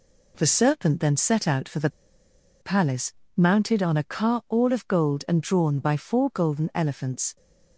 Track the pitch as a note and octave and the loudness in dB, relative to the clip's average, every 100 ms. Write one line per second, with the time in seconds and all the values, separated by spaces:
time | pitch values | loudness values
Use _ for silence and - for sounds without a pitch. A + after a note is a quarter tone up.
0 | _ _ _ - D#3 - B3 D4+ E3 C#3+ | _ _ _ -4 -2 2 2 2 -2 0
1 | D3+ C#3+ - A3+ - C3+ - D#3 D3 _ | 0 0 0 0 0 -4 -4 -4 -4 _
2 | _ _ _ _ _ _ - G3 D#3 B2+ | _ _ _ _ _ _ -4 -2 0 -2
3 | - - - - F3 G#3 G3+ A3 F3 D3+ | -8 -14 -8 2 4 4 2 0 2 0
4 | - - A3 A#3+ _ A3+ B3 A#3+ - F#3 | -2 -2 -2 -2 _ 0 0 -2 0 0
5 | D3+ C#3+ - E3+ - F#3 D#3+ C#3+ D3+ D3 | 2 0 0 -2 2 0 2 0 0 -2
6 | - A#3+ C4+ - D#3+ C#3+ D#3 F3 D#3 C3+ | -2 -2 0 0 -2 -2 -4 -2 -4 -4
7 | C3 B2 - - _ _ _ | -8 -6 -10 -12 _ _ _